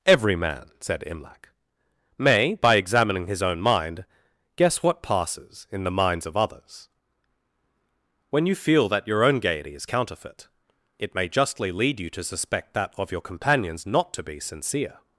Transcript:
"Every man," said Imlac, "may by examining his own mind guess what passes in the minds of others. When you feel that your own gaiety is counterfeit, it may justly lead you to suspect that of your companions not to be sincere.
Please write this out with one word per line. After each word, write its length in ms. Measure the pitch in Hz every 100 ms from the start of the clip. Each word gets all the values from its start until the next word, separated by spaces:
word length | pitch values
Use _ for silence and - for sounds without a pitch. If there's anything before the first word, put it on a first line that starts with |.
"Every 300 | - 185 107
man," 360 | 87 85 67 - _
said 240 | - 87
Imlac, 440 | - 82 80 - - _ _ _ _ _ _ -
"may 380 | 135 107 135
by 200 | 208 117
examining 520 | 107 95 120 110 95 87
his 160 | 95
own 180 | 92 85
mind 440 | 110 101 80 85 - _ _ _ _
guess 260 | - 175 -
what 220 | 170 -
passes 640 | - 98 85 - - - -
in 120 | 98
the 80 | 90
minds 340 | 92 95 85
of 100 | 82
others. 540 | 92 110 - _ - - _ _ _ _ _ _ _ _ _ _ _ _ _ _
When 160 | 147
you 100 | 175
feel 340 | 190 - 156 104
that 180 | 101 107
your 160 | 107
own 160 | 123 135
gaiety 360 | 98 78 73
is 100 | 73
counterfeit, 640 | - 123 117 90 - - - _ _ _ _ _
it 160 | 104 95
may 120 | 90
justly 440 | - 139 - 101
lead 280 | 90 127 147
you 100 | 82
to 120 | -
suspect 500 | 87 92 - 98 -
that 200 | 113 95 -
of 140 | 98
your 100 | 87
companions 640 | - 87 139 143 90 82 98
not 280 | 131 175
to 100 | -
be 160 | 78 73
sincere. 600 | - 80 - 143 101 - _